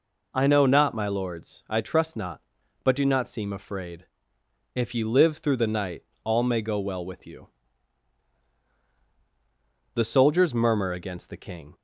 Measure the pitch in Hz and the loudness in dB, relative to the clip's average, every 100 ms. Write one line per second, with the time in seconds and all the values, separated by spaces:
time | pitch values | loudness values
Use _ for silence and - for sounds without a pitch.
0 | _ _ _ 131 139 143 135 143 147 113 | _ _ _ 0 4 4 6 4 2 0
1 | 104 98 92 85 - - _ 110 107 160 | -2 -2 -4 -8 -14 -20 _ -4 0 -2
2 | 156 110 92 80 _ _ _ _ - 127 | -2 -6 -8 -8 _ _ _ _ -2 0
3 | 139 135 120 - 101 98 - 98 90 85 | 0 0 -2 -6 -6 -8 -8 -8 -8 -12
4 | - _ _ _ _ _ _ 127 120 120 | -18 _ _ _ _ _ _ -6 -4 -2
5 | 110 123 160 151 147 127 110 110 98 80 | 2 4 4 2 -2 0 0 0 -4 -8
6 | _ _ 98 113 123 117 107 104 98 92 | _ _ -2 0 2 -2 -2 -4 -4 -6
7 | 90 87 - 71 - _ _ _ _ _ | -8 -10 -14 -18 -20 _ _ _ _ _
8 | _ _ _ _ _ _ _ _ _ _ | _ _ _ _ _ _ _ _ _ _
9 | _ _ _ _ _ _ _ _ _ - | _ _ _ _ _ _ _ _ _ -4
10 | 113 135 139 156 175 120 117 110 92 90 | 2 4 4 4 2 2 2 2 0 -4
11 | 92 90 - 90 - 87 73 - | -6 -10 -12 -14 -12 -14 -14 -20